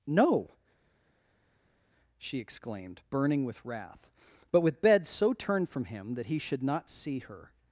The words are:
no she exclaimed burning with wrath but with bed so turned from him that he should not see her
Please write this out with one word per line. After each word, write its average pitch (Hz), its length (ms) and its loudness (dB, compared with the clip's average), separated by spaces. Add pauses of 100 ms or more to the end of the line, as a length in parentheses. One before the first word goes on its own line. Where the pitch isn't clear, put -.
no 165 440 2 (1700)
she - 220 -8
exclaimed 98 720 -10
burning 139 360 2
with 117 200 -8
wrath 110 440 -12 (420)
but 175 100 8
with 165 200 0
bed 202 240 6
so 226 280 2
turned 196 360 0
from 127 160 -6
him 107 280 -8
that 117 140 -6
he 156 100 -2
should 135 260 -6
not 143 260 -4
see 139 300 -6
her 98 320 -18 (200)